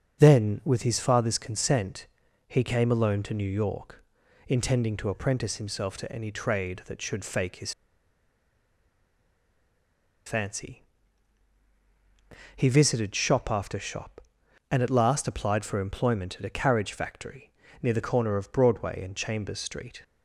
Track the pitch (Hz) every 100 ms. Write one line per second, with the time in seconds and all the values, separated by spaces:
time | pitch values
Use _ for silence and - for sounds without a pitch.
0 | _ _ 147 135 107 101 170 123 123 -
1 | - 123 117 - - 107 - 135 95 -
2 | - _ _ _ _ 135 117 120 120 117
3 | 110 101 101 107 98 101 101 - - -
4 | _ _ _ _ - 127 - 127 113 104
5 | 107 90 139 127 110 - 104 - 98 -
6 | - 117 110 104 - 104 92 92 - -
7 | - 107 - - 92 - - - _ _
8 | _ _ _ _ _ _ _ _ _ _
9 | _ _ _ _ _ _ _ _ _ _
10 | _ _ - 113 101 - - 127 _ _
11 | _ _ _ _ _ _ _ _ _ _
12 | _ _ _ - - - 135 131 143 120
13 | 104 - - 135 - 107 - 98 - -
14 | - - - _ _ _ _ 135 123 127
15 | 113 143 - - 104 107 - 107 98 -
16 | 123 110 90 - 98 - 135 117 98 -
17 | - - - 139 - _ - - 123 113
18 | - 127 113 101 98 - 123 101 87 92
19 | 92 101 - 110 98 95 - - 123 -
20 | - _